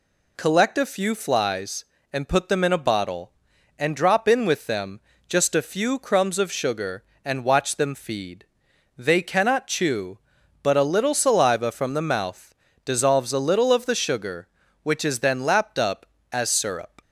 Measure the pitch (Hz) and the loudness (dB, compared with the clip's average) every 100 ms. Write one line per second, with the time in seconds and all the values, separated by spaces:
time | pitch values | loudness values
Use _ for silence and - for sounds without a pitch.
0 | _ _ _ - 247 170 220 - 269 - | _ _ _ -4 2 4 4 0 -4 -4
1 | 202 220 - 120 101 95 98 - - _ | -4 -4 0 0 0 -4 -8 -12 -14 _
2 | _ 139 - 180 180 190 180 180 131 107 | _ -8 -2 -2 0 0 0 0 0 0
3 | 98 87 90 _ _ _ _ _ 151 139 | -2 -8 -12 _ _ _ _ _ -6 0
4 | 175 214 214 240 214 143 - 107 98 101 | 2 4 4 2 2 -2 -2 -6 -6 -14
5 | _ _ _ 175 - 165 - 185 226 269 | _ _ _ 0 2 -2 -2 -6 -4 -4
6 | - 190 190 185 185 - 139 110 98 92 | 0 0 2 -2 -4 -2 -4 -4 -8 -10
7 | _ _ 139 135 123 139 - - 143 139 | _ _ -6 -4 2 2 2 -4 -4 -4
8 | - 104 92 87 _ _ _ _ _ - | -8 -8 -8 -14 _ _ _ _ _ -4
9 | 123 175 170 190 208 262 - - 170 117 | 2 2 2 0 0 0 -4 -2 0 -2
10 | 92 98 _ _ _ _ 143 143 143 185 | -6 -14 _ _ _ _ 0 2 2 2
11 | 269 285 269 208 131 117 117 - 131 143 | 0 0 2 4 4 4 -2 -4 -4 -4
12 | 160 120 92 - - _ _ _ - 127 | -2 -2 -4 -10 -20 _ _ _ -4 0
13 | 135 135 120 135 139 202 254 247 247 233 | 4 2 2 -2 0 2 4 2 0 -4
14 | - 120 98 87 - _ _ _ 147 156 | -2 -4 -4 -10 -14 _ _ _ -4 -2
15 | 160 127 139 131 135 202 208 - 110 95 | -2 0 0 0 2 0 0 -2 -2 -2
16 | _ _ _ 123 117 - 107 87 87 - | _ _ _ -4 -2 -2 -4 -8 -12 -20
17 | _ | _